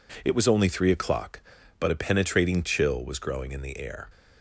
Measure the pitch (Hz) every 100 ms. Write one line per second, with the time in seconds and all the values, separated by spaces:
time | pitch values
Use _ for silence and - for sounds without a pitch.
0 | _ - 135 123 113 107 98 - 92 90
1 | - 62 - - - - - _ 85 80
2 | - 98 98 - 90 90 - - 73 64
3 | 64 - - 65 65 67 67 67 65 -
4 | - - _ _